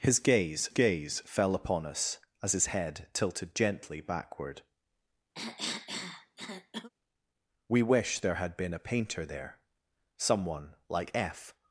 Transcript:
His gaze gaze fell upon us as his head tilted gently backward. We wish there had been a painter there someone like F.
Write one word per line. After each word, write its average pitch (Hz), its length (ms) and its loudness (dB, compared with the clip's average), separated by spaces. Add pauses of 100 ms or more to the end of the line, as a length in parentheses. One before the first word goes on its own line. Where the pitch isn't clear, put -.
His 123 160 6
gaze 90 500 4
gaze 87 540 2
fell 98 340 2
upon 85 280 -2
us - 360 -4 (200)
as 98 120 -2
his 92 160 2
head 82 440 -4
tilted - 440 -2
gently 95 440 0
backward. 76 600 -8 (3000)
We 120 140 4
wish 117 380 4
there 90 160 0
had 87 200 -4
been 90 200 -2
a - 40 -8
painter 110 460 -2
there 69 320 -10 (600)
someone 80 580 0 (120)
like 85 280 -2
F. 95 400 -4 (160)